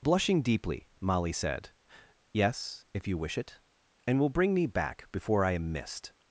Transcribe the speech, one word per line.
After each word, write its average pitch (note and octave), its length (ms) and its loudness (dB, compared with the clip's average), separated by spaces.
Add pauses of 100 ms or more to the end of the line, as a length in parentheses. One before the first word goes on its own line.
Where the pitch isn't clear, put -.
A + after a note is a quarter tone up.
Blushing F3 380 2
deeply, G#2+ 460 -2 (120)
Molly F2+ 320 0
said, - 380 -4 (640)
"Yes, - 580 0
if G2 160 -6
you F2+ 120 0
wish D#2+ 180 -4
it, - 220 -8 (480)
and B2+ 120 2
will C#3+ 140 2
bring F#3 180 2
me F3+ 140 2
back E2 460 -4
before G2+ 340 2
I F#2 60 2
am E2 200 -2
missed." - 400 -8 (180)